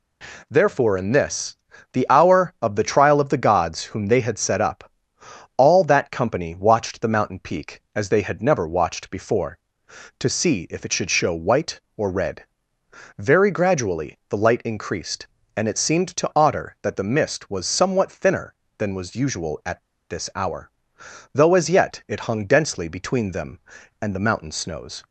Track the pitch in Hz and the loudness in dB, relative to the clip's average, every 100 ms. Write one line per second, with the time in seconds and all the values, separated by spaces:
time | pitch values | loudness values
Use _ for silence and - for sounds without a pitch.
0 | _ _ - - _ 123 196 - 117 95 | _ _ -20 -20 _ 2 2 2 0 0
1 | 95 135 82 - - - _ - _ - | 2 0 0 -6 -10 -14 _ -20 _ -4
2 | - 139 175 185 180 _ 117 104 104 - | 4 6 6 4 2 _ -4 -2 0 4
3 | 143 147 139 143 120 101 85 - - 113 | 4 4 2 0 4 2 2 -6 -10 -6
4 | 101 123 120 107 - 98 98 - - _ | 2 2 2 -6 -4 0 -2 -4 -20 _
5 | _ _ - - - - 139 185 156 139 | _ _ -20 -20 -8 4 6 6 6 2
6 | - - 117 95 82 87 101 113 - - | 2 -4 -4 -2 -8 0 4 4 2 -6
7 | 117 107 - 92 - 82 - - _ 107 | -2 0 -2 -6 -8 -8 -8 -18 _ -8
8 | 104 107 98 95 117 151 80 87 82 - | 0 0 0 -2 0 0 0 0 -2 -4
9 | - 92 - 110 73 - _ _ _ - | -12 -12 -4 -2 -2 -10 _ _ _ -20
10 | - _ 127 - 185 107 80 87 107 - | -20 _ -4 0 0 0 -4 -10 -6 -4
11 | 98 - 101 85 85 131 170 - _ - | -2 -2 -2 -2 0 0 -2 -14 _ -4
12 | 101 92 80 - - _ _ _ _ - | -2 -2 -4 -6 -20 _ _ _ _ -20
13 | - - 104 170 202 160 180 170 107 82 | -20 -6 2 4 4 2 0 0 -2 -4
14 | 73 _ _ 104 113 120 117 107 - 98 | -8 _ _ 0 2 2 -2 -8 -6 -8
15 | - - - _ _ - 110 - - 160 | -8 -12 -14 _ _ -4 -4 -2 -2 0
16 | 185 - - 151 151 95 - _ 104 95 | -2 -4 -2 2 2 2 -10 _ -4 -4
17 | 98 143 143 - - 95 85 - 185 185 | -2 0 0 -6 -8 -8 -4 0 2 2
18 | 180 - 190 123 - _ _ _ 104 95 | -2 0 0 0 -6 _ _ _ -4 -4
19 | 87 107 139 104 80 76 92 85 _ _ | -8 -4 -4 -4 -6 -6 -8 -10 _ _
20 | _ 85 - - 92 73 - _ _ _ | _ -10 -8 -6 -6 -6 -14 _ _ _
21 | - - _ 127 160 185 151 180 - - | -20 -20 _ 2 4 4 4 2 2 -4
22 | - 107 - 110 98 143 156 - 85 78 | -10 -8 -4 -4 2 2 2 -6 -8 -8
23 | - 131 101 87 71 - _ - - _ | -4 -2 -2 -4 -8 -14 _ -20 -20 _
24 | 107 92 110 107 80 - - 73 62 - | -8 -2 0 0 -4 -10 -10 -10 -12 -18
25 | _ | _